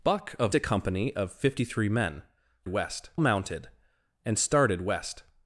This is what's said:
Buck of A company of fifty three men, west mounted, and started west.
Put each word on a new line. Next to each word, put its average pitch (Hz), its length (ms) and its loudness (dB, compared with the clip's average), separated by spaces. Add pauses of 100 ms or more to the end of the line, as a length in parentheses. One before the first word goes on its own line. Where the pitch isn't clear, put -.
Buck 196 360 0
of 113 160 2
A 156 60 6
company 98 540 0
of 98 160 -2
fifty 135 360 0
three 107 240 0
men, 87 320 -2 (460)
west 90 500 -4
mounted, 101 520 0 (560)
and 110 120 0
started 117 440 2
west. - 420 -6 (220)